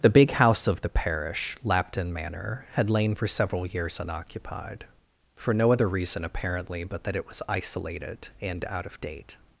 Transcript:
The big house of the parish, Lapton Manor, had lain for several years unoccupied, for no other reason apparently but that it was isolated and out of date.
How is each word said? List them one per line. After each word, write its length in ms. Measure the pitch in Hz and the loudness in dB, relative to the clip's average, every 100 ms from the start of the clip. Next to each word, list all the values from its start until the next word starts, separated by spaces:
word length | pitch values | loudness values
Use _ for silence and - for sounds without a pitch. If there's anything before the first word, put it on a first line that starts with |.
The 80 | 117 | 8
big 220 | 135 139 | 8 6
house 340 | - 120 110 | 6 4 6
of 160 | - 87 | 2 0
the 80 | - | 0
parish, 640 | - - 80 76 - - - | 0 0 -2 -4 -4 -6 -6
Lapton 460 | 117 90 90 98 87 | 0 0 0 -4 -4
Manor, 560 | 85 80 85 101 120 - | -6 -8 -8 -8 -8 -4
had 180 | - 104 | 0 2
lain 240 | 107 107 | 2 2
for 140 | 104 107 | 0 2
several 400 | - 101 92 90 | 2 2 0 -2
years 320 | 90 85 - | -4 -2 -2
unoccupied, 840 | 87 82 - - - - - - - _ _ _ _ | -4 -6 -8 -12 -10 -10 -10 -14 -16 _ _ _ _
for 180 | - - | -6 0
no 180 | 110 117 | 4 4
other 160 | 120 104 | 6 2
reason 380 | 92 90 - | 2 0 -2
apparently 580 | 85 - 92 90 90 87 | -4 -4 -2 -4 -4 -8
but 200 | 87 85 | -6 -6
that 120 | - | -4
it 120 | 95 - | -4 -4
was 160 | - - | -6 -4
isolated 800 | 98 - - 87 85 - - - - | -2 0 -2 -4 -8 -10 -12 -14 -10
and 240 | 98 87 | -8 -6
out 220 | - 95 98 | -6 -6 -8
of 120 | - | -10
date. 380 | - 76 - - - _ | -10 -10 -16 -20 -20 _